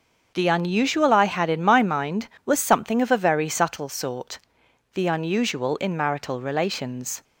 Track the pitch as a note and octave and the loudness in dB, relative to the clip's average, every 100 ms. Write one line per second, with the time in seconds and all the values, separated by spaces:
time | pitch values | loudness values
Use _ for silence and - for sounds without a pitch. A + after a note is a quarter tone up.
0 | _ _ _ - F3 E3+ F3 G3 C4+ D#4 | _ _ _ -2 0 2 0 0 0 2
1 | D4+ G#3+ G3+ F3+ E3 D#3+ F3+ B3 G3+ D3 | 4 4 4 0 -2 0 4 4 4 0
2 | C#3+ F#3+ - - - D4 - A3+ - A3+ | -2 -6 -8 -12 -2 -2 2 2 2 -2
3 | B3 B3 F3+ D3+ D#3 - E3 - C#3+ - | 2 2 4 2 -2 0 -2 -2 -10 -6
4 | C#3 B2 - - _ _ _ _ _ - | -6 -8 -10 -16 _ _ _ _ _ -2
5 | F3+ D#3+ E3 G#3 A#3+ C3+ B2+ D3+ G3 E3 | 0 0 0 0 0 -2 -2 -2 -2 0
6 | D3 C#3+ - B2+ C3 D3+ F3+ - B2+ B2+ | -2 -2 -4 -6 -2 -2 -2 -4 -8 -8
7 | B2+ - _ _ | -8 -10 _ _